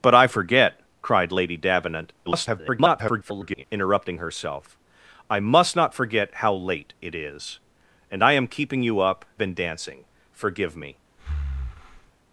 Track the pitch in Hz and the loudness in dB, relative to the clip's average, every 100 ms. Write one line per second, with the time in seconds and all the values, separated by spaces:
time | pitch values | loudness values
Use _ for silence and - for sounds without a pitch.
0 | 127 123 127 110 85 127 110 - _ _ | 8 8 6 2 2 4 4 0 _ _
1 | - 107 87 92 90 85 92 90 85 82 | 0 2 2 0 -2 -2 0 0 0 -8
2 | 82 _ 87 - - 110 - 120 165 156 | -12 _ -6 -4 -4 -6 -4 2 2 2
3 | 110 110 - 101 101 98 - 104 95 101 | -2 -4 -6 -12 -8 -10 -8 -4 0 0
4 | - 85 82 - 82 71 _ _ _ _ | -2 -8 -8 -8 -8 -10 _ _ _ _
5 | - - _ 104 104 156 175 175 160 - | -20 -20 _ -2 4 4 4 2 0 -2
6 | 120 110 101 - 110 98 92 82 71 - | -2 -2 -2 -2 -2 0 -4 -6 -8 -16
7 | 87 82 73 71 - - _ _ _ _ | -12 -10 -12 -14 -16 -18 _ _ _ _
8 | _ 95 117 143 123 - 143 135 120 104 | _ 2 4 4 0 -6 -4 -2 0 2
9 | 95 92 - - 101 90 87 78 - 67 | 2 0 -10 -6 -4 -2 -6 -6 -12 -16
10 | _ _ _ - 104 90 90 78 71 - | _ _ _ -6 -6 -4 -6 -6 -16 -18
11 | _ _ - 73 69 67 65 - - - | _ _ -8 -6 -6 -6 -8 -12 -20 -20
12 | _ _ _ | _ _ _